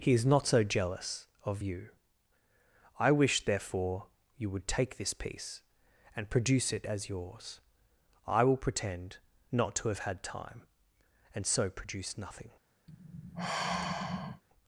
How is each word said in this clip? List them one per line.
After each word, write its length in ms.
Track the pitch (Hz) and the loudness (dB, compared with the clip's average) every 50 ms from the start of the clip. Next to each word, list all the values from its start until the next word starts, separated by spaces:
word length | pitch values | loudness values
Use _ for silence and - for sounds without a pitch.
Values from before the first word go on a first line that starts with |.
He 120 | - 151 127 | 6 6 6
is 120 | 113 113 | 6 6
not 220 | 135 147 139 - | 6 6 6 6
so 160 | - - 120 107 | 6 6 6 6
jealous 640 | 104 - 110 92 90 92 - - - - - - _ _ _ - | 4 2 0 0 0 -2 -6 -8 -8 -10 -10 -12 _ _ _ -6
of 180 | 107 101 101 | -4 -4 -2
you; 280 | 104 98 90 90 98 - _ _ _ _ _ _ _ _ _ _ _ _ _ _ _ _ _ _ _ - _ - | -4 -4 -6 -6 -10 -14 _ _ _ _ _ _ _ _ _ _ _ _ _ _ _ _ _ _ _ -20 _ 2
I 100 | 113 135 | 4 4
wish, 340 | 147 147 143 123 - - - | 8 8 6 6 4 2 2
therefore, 600 | - 104 98 - - - 95 92 92 92 95 - _ _ _ _ _ _ | 2 0 0 0 -2 -2 0 0 0 -2 -4 -8 _ _ _ _ _ _
you 120 | - 110 101 | -6 -6 -4
would 200 | 95 98 - - | -4 -4 -4 -2
take 280 | - - 131 123 - | 0 0 0 0 -2
this 160 | - - - | -8 -6 -6
piece, 520 | - _ - - - - - - - - _ _ _ _ _ _ _ _ _ - - | -6 _ -8 -10 -8 -10 -12 -12 -14 -16 _ _ _ _ _ _ _ _ _ -10 -8
and 160 | 117 107 104 | -8 -8 2
produce 420 | - 127 110 127 135 127 - - | 2 2 4 6 4 4 4 0
it 140 | 117 101 - | -4 -4 -4
as 240 | 120 107 98 - - | -4 -4 -4 -4 -6
yours; 540 | 98 90 87 90 110 - - - - - _ _ _ _ _ _ _ _ _ _ _ _ _ | -6 -6 -6 -8 -12 -14 -14 -16 -16 -16 _ _ _ _ _ _ _ _ _ _ _ _ _
I 180 | - 95 110 123 | 0 4 6 6
will 140 | 131 135 131 | 6 4 4
pretend 600 | - 135 - - - 101 90 87 90 92 - - _ _ _ _ _ _ | 0 -2 -2 -2 -4 -4 -6 -6 -8 -12 -14 -18 _ _ _ _ _ _
not 240 | - 120 113 92 - | 2 2 2 2 0
to 120 | - - 117 | -2 -2 -2
have 120 | 101 - | -2 -2
had 220 | - 104 92 87 | -4 -6 -6 -6
time, 440 | - - - 95 - - - 120 - _ _ _ _ _ _ _ _ _ _ _ _ _ - | -8 -10 -8 -8 -10 -10 -14 -18 -20 _ _ _ _ _ _ _ _ _ _ _ _ _ -8
and 120 | 110 98 | -4 -2
so 240 | - - - 107 92 | 0 2 2 2 0
produce 480 | - - - - - 98 95 - - - | -2 -6 -10 -8 -8 -8 -8 -8 -8 -8
nothing. 320 | 101 - - - - - - _ _ _ _ _ _ - - - - - - - - - - 175 180 - - - - 180 180 - 180 180 - - - - 185 - - - - - _ _ _ _ _ | -10 -10 -12 -14 -16 -18 -18 _ _ _ _ _ _ -20 -20 -20 -18 -16 -16 -14 -14 -12 -10 -8 -6 -4 -2 -2 -2 -2 -2 -2 -2 -4 -4 -4 -4 -4 -4 -4 -6 -8 -10 -12 _ _ _ _ _